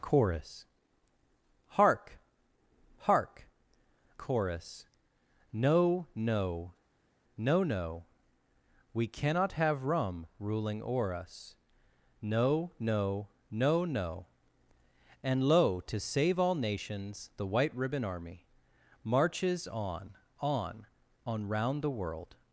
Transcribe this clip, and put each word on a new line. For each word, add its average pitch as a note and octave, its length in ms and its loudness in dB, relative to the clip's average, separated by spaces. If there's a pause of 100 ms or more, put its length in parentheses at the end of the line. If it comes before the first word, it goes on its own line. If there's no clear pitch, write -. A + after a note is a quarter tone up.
Chorus G2+ 640 2 (1000)
Hark! - 520 4 (800)
hark! - 460 0 (680)
chorus: F#2+ 720 -4 (640)
No, E3+ 640 4
no, F#2+ 560 0 (640)
no, C#3+ 260 2
no; F2 420 -2 (880)
We A2+ 140 0
cannot F3 460 0
have D3+ 320 0
Rum G2+ 420 -2 (100)
ruling G#2+ 460 -4
o'er A2 300 -2
us; - 420 -12 (680)
No, C3 560 0
no, G#2 520 0 (200)
no, D3 360 2
no; F2+ 420 -4 (960)
And C3 220 2
lo! C#3 360 4
to - 200 -6
save E3+ 380 0
all F3+ 160 2
nations G#2 840 -4
the G2+ 100 -4
White A#2+ 260 2
Ribbon C3 300 -2
Army E2+ 440 -6 (580)
Marches E3 600 0
on, F#2+ 520 -6 (240)
on, G#2+ 460 -4 (380)
on A2 220 -4
round A#2+ 360 0
the D3 80 0
world. E2+ 440 -6 (180)